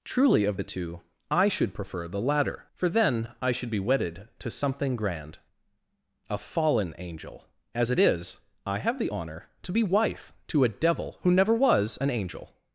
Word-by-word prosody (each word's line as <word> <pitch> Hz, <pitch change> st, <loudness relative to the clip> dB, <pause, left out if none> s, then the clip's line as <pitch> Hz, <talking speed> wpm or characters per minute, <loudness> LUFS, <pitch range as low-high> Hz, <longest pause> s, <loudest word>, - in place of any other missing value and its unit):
Truly 255 Hz, -, +4 dB
of 100 Hz, -1 st, -1 dB
the 100 Hz, -, -3 dB
two 85 Hz, -3 st, -5 dB, 0.3 s
I 190 Hz, +3 st, +5 dB
should 205 Hz, -, 0 dB
prefer 95 Hz, -4 st, -6 dB
the 100 Hz, +3 st, -4 dB
latter, 145 Hz, +3 st, 0 dB
for 180 Hz, -, 0 dB
then 120 Hz, -, +2 dB
I 130 Hz, 0 st, +2 dB
should 125 Hz, -1 st, -3 dB
be 105 Hz, -3 st, -1 dB
wedded 100 Hz, -3 st, -1 dB
to 120 Hz, -, -5 dB
something 140 Hz, -1 st, 0 dB
grand 85 Hz, -8 st, -5 dB, 0.9 s
a 105 Hz, -, -2 dB
fallen 110 Hz, -, 0 dB
angel; 85 Hz, -3 st, -11 dB, 0.3 s
as 120 Hz, 0 st, +2 dB
it 125 Hz, -, +1 dB
is, 85 Hz, +1 st, +3 dB, 0.2 s
I 100 Hz, 0 st, -2 dB
have 235 Hz, +5 st, -1 dB
the -, -, 0 dB
honor 80 Hz, 0 st, -7 dB, 0.2 s
to 180 Hz, -, -4 dB
be 230 Hz, +2 st, +3 dB
wife 210 Hz, +2 st, +1 dB, 0.2 s
to 145 Hz, -4 st, +3 dB
a 125 Hz, -, +5 dB
devil 165 Hz, +11 st, -1 dB
who 180 Hz, -, +5 dB
never 190 Hz, +5 st, +5 dB
was 225 Hz, -, +4 dB
an 140 Hz, +1 st, 0 dB
angel?" 105 Hz, -8 st, -5 dB
120 Hz, 185 wpm, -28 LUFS, -, 0.9 s, I